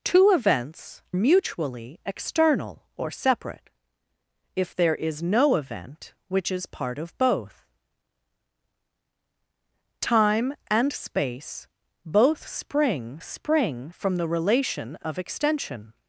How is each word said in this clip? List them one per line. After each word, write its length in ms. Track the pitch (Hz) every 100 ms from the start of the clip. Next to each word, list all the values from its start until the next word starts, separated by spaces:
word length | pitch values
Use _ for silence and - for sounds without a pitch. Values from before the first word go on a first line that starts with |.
Two 280 | - 359 392
events 680 | 349 208 135 127 - - - _
mutually 840 | 180 233 381 - - 143 123 113 156 -
external 800 | - - - 320 240 107 82 _ -
or 140 | 143
'separate' 600 | - 262 247 - - _ _ _ _ _ _ _ _ _ -
if 180 | 180
there 200 | - 170
is 280 | - 160 151
no 340 | 170 214 294 185
event 580 | 131 104 90 156 - _ _
which 220 | 190 -
is 160 | 185 -
part 320 | - 127 123
of 180 | 165 _
both. 480 | 262 160 95 - _ _ _ _ _ _ _ _ _ _ _ _ _ _ _ _ _ _ _ _ _ _ _ _
Time 540 | - 233 214 214 254 294 _
and 240 | 214 277
space 760 | - - - 135 123 - - - _ _ _ 160
both 400 | 196 262 311 -
spring 720 | - - 294 294 151 117 151
spring 680 | - - - 311 208 120 139
from 280 | - 196 180
the 100 | 165
relation 680 | 165 170 254 262 - 117 156
of 200 | 160 147
extension." 800 | 185 - 294 311 - 117 110 _